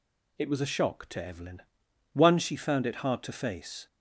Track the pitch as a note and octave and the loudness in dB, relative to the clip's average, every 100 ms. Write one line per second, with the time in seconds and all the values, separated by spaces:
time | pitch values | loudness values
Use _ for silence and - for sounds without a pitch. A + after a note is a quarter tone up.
0 | _ _ _ - C#3+ C#3 C#3 - C3 - | _ _ _ -6 -2 0 0 2 0 0
1 | - - F2 E2+ F2 F2+ _ _ _ _ | -10 -8 -8 -10 -12 -14 _ _ _ _
2 | _ C#3 E3 E3+ - - - C#3 A#2+ - | _ 6 6 6 0 -4 0 0 0 -2
3 | C#3 A#2 - - B2 F2 - - - _ | -2 -2 -4 -6 -6 -6 -10 -14 -16 _